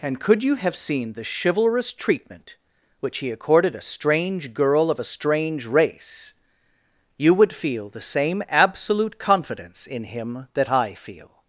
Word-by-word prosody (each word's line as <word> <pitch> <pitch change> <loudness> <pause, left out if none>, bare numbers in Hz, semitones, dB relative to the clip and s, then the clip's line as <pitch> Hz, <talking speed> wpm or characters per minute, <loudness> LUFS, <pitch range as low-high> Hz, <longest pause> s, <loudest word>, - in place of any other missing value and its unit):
"And 135 -3 -6
could 215 +3 +2
you 280 +2 +1
have 180 -10 -3
seen 125 -7 0
the 115 +1 -12
chivalrous 230 - +1
treatment 470 0 -5 0.5
which - - -4
he 135 - -6
accorded 160 +10 +2
a - - -13
strange 155 -2 -1
girl 145 +4 +2
of 155 - -2
a - - -5
strange 150 -2 0
race, 430 - +1 0.8
you 160 +4 +5
would 210 +1 +5
feel 115 -10 -6
the - - -14
same 160 +8 +3
absolute 210 +3 +2
confidence 150 - 0
in 120 -4 -10
him 120 +4 -10
that 135 -1 -1
I 125 -7 0
feel." - - -18
155 Hz, 155 wpm, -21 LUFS, 130-195 Hz, 0.8 s, you